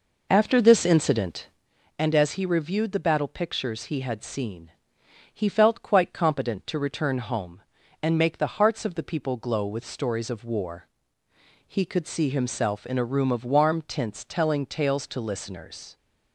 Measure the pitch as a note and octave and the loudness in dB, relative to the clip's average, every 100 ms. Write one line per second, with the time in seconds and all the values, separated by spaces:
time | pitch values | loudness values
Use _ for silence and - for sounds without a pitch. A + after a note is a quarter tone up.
0 | _ _ _ F#3+ G#3+ B3 G#3+ A#3 - D#3+ | _ _ _ 2 4 6 8 6 6 4
1 | - A2 F#2 - - _ _ _ _ - | 4 0 0 -6 -16 _ _ _ _ -4
2 | D#3 D3+ D3 - F#3 E3+ D3+ G3+ A3 F#3 | 2 4 2 0 0 0 0 -2 0 0
3 | E3 D#3 D3 - F3 - B2+ A2+ - C#3+ | 0 0 -2 -4 -6 -4 -4 -6 -6 -4
4 | C3 A2 - - A#2 F2 E2 _ _ _ | -4 -6 -6 -6 -6 -8 -16 _ _ _
5 | _ - _ - G#3 - A3 A3+ - G3 | _ -20 _ -4 0 6 4 4 2 2
6 | F3 - E3 D3 A#2+ G#2 - D3+ C#3 - | 2 0 0 0 -4 -4 -6 -4 -4 -2
7 | D3 C3 G#2+ A#2 F2+ F2 _ _ _ _ | -2 -2 -2 -6 -6 -14 _ _ _ _
8 | D#3+ E3 D#3+ - D3 - G#3+ A3 G3+ E3+ | 0 2 2 0 -4 2 0 2 -6 -6
9 | - D#3 - B2 A#2+ A2 G2+ A2 - - | -6 -6 -4 -4 -2 -2 -2 -6 -10 -6
10 | C3 A#2 A2+ A2+ A#2 A2+ F2+ E2+ _ _ | -2 -2 -4 -8 -4 -4 -4 -10 _ _
11 | _ _ _ _ _ _ _ - F#3 F3+ | _ _ _ _ _ _ _ -4 -2 -4
12 | D#3 - D3 C3+ B2 - A2 G#2 - B2+ | -4 -2 -2 0 -2 -2 -2 -2 -4 -4
13 | A#2+ C#3 C3+ B2 B2 C#3+ D#3 D#3+ - - | 0 0 0 -2 2 2 4 0 -4 -4
14 | A2+ - - - D#3 D3 C3+ - C#3+ C#3 | -4 -6 -8 -2 0 0 -4 -2 0 -2
15 | - C3 A2 G2 - F2+ D#2+ - - - | -4 -6 -4 -6 -8 -12 -12 -18 -20 -20
16 | _ _ _ | _ _ _